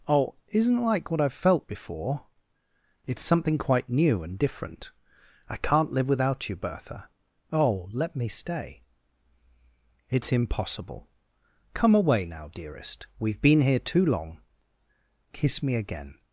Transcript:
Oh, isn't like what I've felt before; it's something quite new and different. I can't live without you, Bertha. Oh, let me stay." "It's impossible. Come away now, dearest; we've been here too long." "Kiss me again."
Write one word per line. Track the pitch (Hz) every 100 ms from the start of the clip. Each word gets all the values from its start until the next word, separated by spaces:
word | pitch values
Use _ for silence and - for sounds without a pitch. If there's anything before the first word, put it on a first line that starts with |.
| -
Oh, | 147 135 - _
isn't | 214 233 240
like | 233 208 -
what | 160
I've | 143
felt | - 185 175 -
before; | 104 - 80 101 143 - _ _ _ _ _ _ _
it's | - 123
something | - 170 160 151
quite | - 127 -
new | 123 165 101
and | 82 92
different. | 139 - 90 - - _ _ _ _ _ -
I | -
can't | - 151 156
live | 131 131
without | 127 131 131 -
you, | 87
Bertha. | - - - - - _ _ _ _
Oh, | 156 139 98 92
let | 117 165
me | 135 117
stay." | - - 170 98 - _ _ _ _ _ _ _ _ _ _ _ _ _
"It's | 131 -
impossible. | 123 117 - 92 - 90 60 - _ _ _ _ _ _
Come | - 226
away | 214 170 113
now, | 87 80 76
dearest; | - 78 69 - - - -
we've | 110 104
been | 147 151
here | 135 127
too | - 175
long." | 180 98 82 85 _ _ _ _ _ _ _ _ _
"Kiss | - 147 -
me | 139
again." | 120 104 80 71 - _